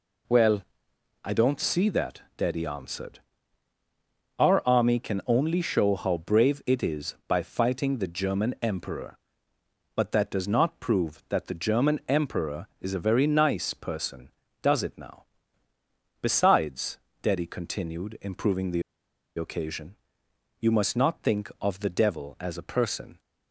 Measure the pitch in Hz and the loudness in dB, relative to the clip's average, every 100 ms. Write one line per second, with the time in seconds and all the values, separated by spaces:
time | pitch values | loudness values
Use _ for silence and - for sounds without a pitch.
0 | _ _ _ 120 110 104 - _ _ _ | _ _ _ 4 4 2 -4 _ _ _
1 | _ _ 95 104 120 143 - 175 208 107 | _ _ -2 2 2 2 -2 0 0 0
2 | 67 - _ - 90 82 80 73 65 - | -4 -10 _ -4 -2 -2 -4 -6 -10 -12
3 | 53 - _ _ _ _ _ _ _ _ | -12 -14 _ _ _ _ _ _ _ _
4 | _ _ _ - 151 190 127 123 120 120 | _ _ _ 2 4 4 4 4 4 0
5 | - 98 - 120 156 180 - - 101 98 | 0 -4 2 0 2 -2 0 2 2 2
6 | 98 85 82 107 131 139 - 127 92 76 | 0 -2 4 4 4 2 0 0 0 -4
7 | 73 - _ 90 - - 120 123 139 131 | -8 -12 _ -2 0 0 0 0 -2 -2
8 | 92 85 95 98 117 - 113 95 - 76 | -4 -2 -2 0 -2 -2 -4 -4 -6 -8
9 | 60 - _ _ _ _ _ _ _ - | -8 -14 _ _ _ _ _ _ _ -4
10 | 104 110 101 98 95 113 165 _ - 101 | 0 2 2 -2 0 2 2 _ 0 2
11 | 82 - _ 95 - 85 110 110 143 151 | 0 -6 _ -4 -4 -4 0 2 2 0
12 | - 147 143 98 78 73 - _ 95 95 | 0 -2 0 -2 -4 -6 -10 _ -6 -2
13 | 98 120 147 151 156 90 - - - 80 | 2 2 4 2 2 0 -6 -8 -8 -6
14 | - 65 64 _ _ _ - 131 90 - | -8 -10 -20 _ _ _ -2 0 -2 -8
15 | 64 - _ _ _ _ _ _ _ _ | -16 -18 _ _ _ _ _ _ _ _
16 | _ _ 117 - 185 147 78 65 - - | _ _ -2 2 4 4 2 -6 -10 -12
17 | _ _ 110 92 87 - 85 - 85 82 | _ _ -2 0 -2 -6 -6 -6 -4 -6
18 | 101 - 101 92 107 92 92 87 - _ | -8 -8 -10 -2 0 0 0 -2 -4 _
19 | _ _ _ - 82 90 80 - 80 104 | _ _ _ -8 -6 -6 -6 -8 -12 -18
20 | _ _ _ _ _ _ 113 110 101 120 | _ _ _ _ _ _ 2 2 0 2
21 | 143 - - 104 101 - 101 95 101 87 | 0 0 -2 -2 -4 -4 -4 -2 -4 2
22 | 107 82 71 67 90 78 - 123 117 - | 0 0 -12 -8 -8 -6 -4 -2 -2 -4
23 | 104 87 _ _ _ | -12 -20 _ _ _